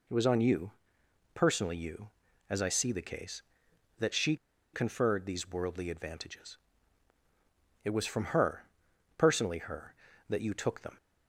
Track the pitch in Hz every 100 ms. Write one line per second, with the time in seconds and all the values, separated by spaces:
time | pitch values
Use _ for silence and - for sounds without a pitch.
0 | _ 117 120 120 120 95 104 - _ _
1 | _ _ _ - 170 - 92 85 82 -
2 | 107 _ _ _ _ 101 92 - 123 95
3 | - - 92 - _ _ _ _ _ _
4 | 110 - - 156 _ _ _ - 117 -
5 | 120 101 92 90 90 90 90 85 87 80
6 | 78 82 - - - - _ _ _ _
7 | _ _ _ _ _ _ _ _ 104 107
8 | - 113 104 165 95 - - _ _ _
9 | _ - 160 - 101 85 - 76 - _
10 | - - - 104 107 98 123 - - -
11 | _ _